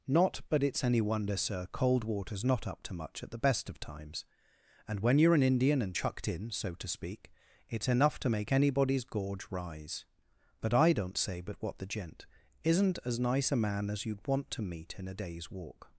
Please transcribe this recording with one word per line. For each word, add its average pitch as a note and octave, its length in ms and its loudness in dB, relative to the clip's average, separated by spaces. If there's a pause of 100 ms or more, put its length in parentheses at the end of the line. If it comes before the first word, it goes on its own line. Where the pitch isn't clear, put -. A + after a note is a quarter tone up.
Not E3 420 4
but C#3+ 140 4
it's C#3+ 200 -2
any B2 180 4
wonder, G#2 360 0
sir, F#2 340 -4
cold B2+ 320 2
water's G#2 400 -4
not B2 240 0
up F2+ 160 -8
to - 100 -8
much E2 300 -8
at - 80 -12
the A#2 60 -10
best C3 320 0
of - 100 -12
times, D2+ 460 -10 (640)
and G#2 120 -4
when A#2+ 200 4
you're E3 160 8
an C#3+ 80 6
Indian C3 380 4
and F#2 140 -2
chucked - 340 -4
in, G2 220 -4
so F#2 260 -4
to - 120 -8
speak, - 440 -8 (360)
it's A2+ 200 -4
enough B2+ 320 4
to B2 100 0
make G#2+ 220 0
anybody's C3+ 520 4
gorge G2 480 -4
rise. D#2+ 540 -8 (560)
But A2 120 0
I D#3 200 6
don't F#2+ 240 -2
say F2+ 240 -4
but F#2+ 200 -8
what - 160 -6
the G2 80 -6
gent F#2+ 400 -10 (380)
isn't F3+ 420 2
as A#2+ 140 -2
nice B2+ 320 0
a C#3 40 2
man G#2 340 0
as G#2 160 -4
you'd G#2+ 220 -6
want C3+ 220 -2
to - 120 -6
meet E2+ 380 -8
in F#2 80 -6
a F#2+ 60 -8
day's F2 380 -8
walk." F2+ 360 -12 (100)